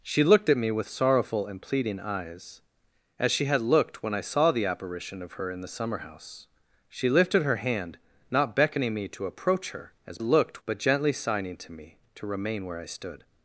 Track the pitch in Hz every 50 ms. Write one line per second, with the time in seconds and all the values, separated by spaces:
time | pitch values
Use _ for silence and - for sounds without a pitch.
0 | _ - - 147 147 156 214 208 208 - 143 127 113 113 110 110 104 - - -
1 | 135 131 135 127 113 - 113 107 98 101 98 92 - - 139 139 123 110 101 95
2 | 92 104 101 95 87 82 85 92 - - - - _ _ _ _ _ _ _ _
3 | _ _ _ _ 123 123 - - 143 135 147 127 113 117 147 156 120 - - -
4 | - 113 104 101 - - - 147 156 165 139 117 104 95 90 - 98 90 87 87
5 | - - 101 95 90 87 - - 95 92 90 90 90 90 - - 113 113 110 -
6 | - 80 78 80 - - - - - _ _ _ _ _ _ _ _ _ - -
7 | - 123 127 165 185 180 - 190 151 143 120 107 107 127 120 104 90 85 78 -
8 | _ _ _ _ _ _ 123 135 143 117 101 135 147 151 - 143 131 113 110 107
9 | 101 92 - - 101 92 - - - 180 190 185 - - - - - - _ _
10 | _ - - - 113 117 139 160 123 - - - _ - 110 - - 135 139 139
11 | 147 151 135 - - 120 107 101 95 90 87 - - - 85 80 76 80 - _
12 | _ _ _ - - 101 101 98 101 107 110 104 95 90 85 85 82 - - -
13 | - 90 76 65 - _ _ _